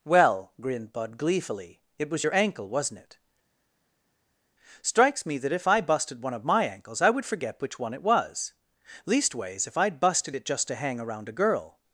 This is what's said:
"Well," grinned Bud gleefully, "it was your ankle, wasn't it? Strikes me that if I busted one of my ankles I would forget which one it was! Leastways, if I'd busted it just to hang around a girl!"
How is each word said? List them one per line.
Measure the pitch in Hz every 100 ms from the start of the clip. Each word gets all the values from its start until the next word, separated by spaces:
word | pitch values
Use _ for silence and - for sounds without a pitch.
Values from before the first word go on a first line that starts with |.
"Well," | 147 180 147 95 95 -
grinned | 131 123 110
Bud | 117 113 113
gleefully, | 151 185 - 101 87 - _ _
"it | 147
was | 156
your | 151
ankle, | 190 214 - 98
wasn't | 127 139 107
it? | - - _ _ _ _ _ _ _ _ _ _ _ _ _ _ - -
Strikes | - 214 262 - 170
me | 143
that | 135
if | 175 185
I | 220
busted | 160 151 - 123
one | 127
of | 120
my | 127 214
ankles | 147 98 - 113
I | 185
would | 254 -
forget | 190 123 -
which | 135 -
one | 120
it | 135
was! | 185 220 - - - _ _ _ - -
Leastways, | - 254 - 120 95 95 -
if | 165
I'd | 202 143
busted | 180 165 -
it | 135
just | - 139 -
to | 117
hang | 139 120
around | 113 107 107
a |
girl!" | 113 214 143 78 _ _